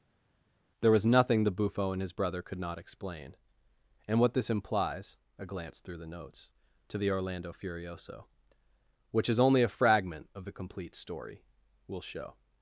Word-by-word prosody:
There 115 - +6
was 110 0 +5
nothing 120 -3 +6
the 105 - +3
buffo 100 0 -1
and 95 - -4
his 95 -2 -5
brother 90 -1 -2
could 95 - -10
not 85 -2 -6
explain, 85 -6 -11 0.7
and 110 +2 +3
what 120 -1 +5
this 130 -2 +1
implies 105 -3 -2 0.2
a - - -10
glance - - -8
through 85 - -12
the 85 - -12
notes 85 0 -13 0.4
to 105 - -5
the 100 -1 +1
Orlando 90 -2 -4
Furioso, 85 -2 -10 0.9
which 110 +1 +1
is 115 0 +2
only 130 0 +7
a 120 - +4
fragment 95 -6 +3
of 100 -1 -12
the 100 - -10
complete 90 -2 -11
story, - - -8 0.4
will - - -8
show. - - -10
95 Hz, 165 wpm, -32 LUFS, 90-110 Hz, 0.9 s, only